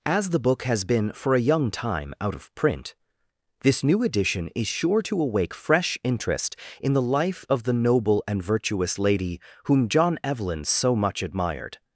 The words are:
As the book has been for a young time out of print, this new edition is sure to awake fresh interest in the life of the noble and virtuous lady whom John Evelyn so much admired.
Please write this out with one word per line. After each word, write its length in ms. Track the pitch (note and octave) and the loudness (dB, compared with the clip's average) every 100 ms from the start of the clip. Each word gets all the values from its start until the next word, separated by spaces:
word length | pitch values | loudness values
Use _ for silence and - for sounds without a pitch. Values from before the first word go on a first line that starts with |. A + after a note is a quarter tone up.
As 260 | C#3 F#3+ G3 | 0 -2 0
the 80 | E3+ | 0
book 240 | A#2+ C3 | 2 0
has 200 | B2+ A2 | 0 -2
been 300 | F#2+ A#2 G#2 | 2 0 0
for 220 | - C3+ | -2 0
a 40 | C3 | 2
young 300 | A#2+ D#3+ B2+ | 4 2 0
time 460 | - A#2 E2 C#2+ - | -2 -4 -4 -6 -6
out 140 | G#2 | -6
of 200 | E2+ - | -6 -14
print, 400 | - D3+ C#2+ - _ _ _ _ _ _ _ | 0 0 0 -8 _ _ _ _ _ _ _
this 220 | C3 C3 | 2 2
new 180 | C3+ G3+ | 2 2
edition 480 | A#3+ G#2 F#2+ G2 E2 | 2 0 -2 -4 -6
is 100 | - | -6
sure 380 | A2 - E3 G#3+ | -6 -2 0 0
to 180 | G3+ G3 | 0 -2
awake 320 | C#3+ G#2 F2 | 0 0 -2
fresh 420 | - - D#3+ F3 - | -4 0 2 2 -4
interest 520 | B2+ A#2+ - C#2+ - - - - | -2 -2 -2 -2 -4 -10 -18 -6
in 120 | C3+ | 0
the 80 | C3+ | 0
life 420 | B2 C#3 F3 F3+ - | 2 0 0 -4 -2
of 140 | C#3 | -2
the 100 | A2+ | 2
noble 500 | A#2+ A#2+ B2 G#2 G#2 - | 2 4 4 4 2 2
and 140 | G2+ | -4
virtuous 560 | F2+ A2 - G2+ F2 - | 0 -2 0 -2 -2 2
lady 420 | G2+ G2+ F#2 F2 - - | 2 2 0 -6 -12 -12
whom 220 | - C#3 A2+ | 2 2 4
John 300 | D3+ E3+ D#3+ | 2 2 0
Evelyn 420 | C#3 C3 F#2+ D#2+ | -4 -2 -2 -2
so 300 | D2 - B2+ | -2 0 0
much 260 | A#2+ G2+ - | 2 0 -2
admired. 560 | F2+ F#2+ F2 C#2 - - _ | -6 -2 -2 -4 -10 -14 _